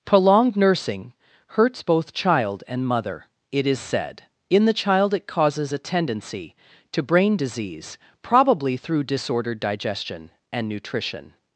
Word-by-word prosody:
Prolonged 200 +4 +6
nursing 175 - +1 0.3
hurts 245 +4 +1
both 160 -4 +1
child 115 - +1
and 125 +1 -4
mother, 120 -3 -3 0.2
it 140 0 -1
is 135 -2 +1
said. - - -5 0.3
In 200 +4 +5
the 225 - +4
child 200 -1 +2
it 200 - -2
causes 150 -3 0
a 145 - -2
tendency 140 - -5 0.4
to - - -1
brain 190 +5 +3
disease, 115 - -7 0.2
probably 235 - +4
through 145 +4 -2
disordered 120 -4 -3
digestion 105 -6 -5 0.2
and 115 -3 -4
nutrition. 105 -1 -7
145 Hz, 135 wpm, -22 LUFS, 115-195 Hz, 0.4 s, Prolonged